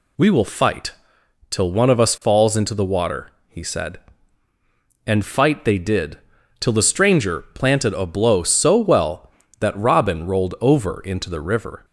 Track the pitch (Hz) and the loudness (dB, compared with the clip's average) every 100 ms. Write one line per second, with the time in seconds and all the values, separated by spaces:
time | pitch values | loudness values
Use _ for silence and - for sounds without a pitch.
0 | _ - 196 160 101 - 127 - - - | _ 0 2 4 0 0 0 0 -12 -16
1 | _ _ _ _ _ - 92 95 127 117 | _ _ _ _ _ -4 -2 2 2 4
2 | 113 - 117 104 110 107 104 104 95 95 | 2 0 2 4 4 2 -2 -2 -2 -2
3 | 85 65 - _ _ 85 82 87 82 - | -4 -6 -12 _ _ -14 -10 -8 -10 -12
4 | - _ _ _ _ _ _ _ _ _ | -20 _ _ _ _ _ _ _ _ _
5 | - 107 98 - 147 151 - 101 87 104 | -2 -2 0 0 2 2 0 0 0 -2
6 | 76 - _ _ _ _ - 110 - - | -2 -12 _ _ _ _ -2 0 0 2
7 | 202 175 101 80 - - 131 139 117 87 | 2 2 0 -6 -10 -4 0 0 -2 -4
8 | 92 92 117 98 - - 147 220 202 123 | -6 0 2 2 0 0 2 2 4 2
9 | 78 85 - _ _ _ 107 98 113 165 | 2 -6 -16 _ _ _ -4 -2 0 2
10 | 104 80 87 95 92 - 123 151 95 - | 0 -4 -2 -2 -2 0 2 2 0 -8
11 | 92 92 - 80 78 113 - - _ | -6 -6 -6 -8 -4 -4 -4 -18 _